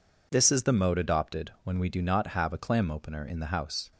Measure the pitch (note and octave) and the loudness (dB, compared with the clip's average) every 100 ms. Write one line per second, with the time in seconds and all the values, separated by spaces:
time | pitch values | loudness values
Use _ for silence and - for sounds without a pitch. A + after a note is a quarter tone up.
0 | _ _ _ C3 - C#3 C3 A2+ F#2 F2 | _ _ _ 2 4 4 4 4 4 2
1 | E2+ D#2+ D#2 D#2+ D#2+ - - F#2 F2+ F2+ | 2 0 0 -6 -8 -10 -4 -2 0 0
2 | F2 G2 - F2+ D#2+ D#2+ - A#2 F2+ D2+ | 2 0 0 -2 -2 -2 -2 0 0 -4
3 | - D2+ D2 E2+ D#2 F2+ C#2+ - - | -8 -8 -6 -6 -4 -4 -4 -10 -12